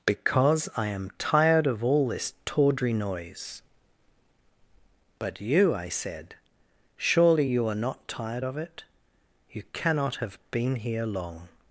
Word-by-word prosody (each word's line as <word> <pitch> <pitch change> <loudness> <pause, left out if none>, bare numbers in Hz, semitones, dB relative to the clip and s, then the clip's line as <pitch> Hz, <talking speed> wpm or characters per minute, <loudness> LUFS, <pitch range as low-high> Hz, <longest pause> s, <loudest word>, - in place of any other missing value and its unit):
"Because 150 +5 +3
I 115 -2 -1
am 100 -2 -6
tired 160 0 +4
of 120 -4 -1
all 140 +2 +3
this 115 - -4
tawdry 135 -5 +2
noise. 95 -6 -6 1.6
But - - -6
you," 160 - +4
I 90 -2 -6
said, - - -6 0.6
"surely 165 -4 +5
you 125 -3 +1
are 110 - -2
not 120 +5 -5
tired 120 +2 -5
of 130 +2 -4
it? 165 +2 -9 0.7
You - - -9
cannot 145 -5 0
have 105 -5 -7
been 125 +2 -1
here 115 0 -4
long." 85 -4 -7
125 Hz, 135 wpm, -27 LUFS, 105-145 Hz, 1.6 s, surely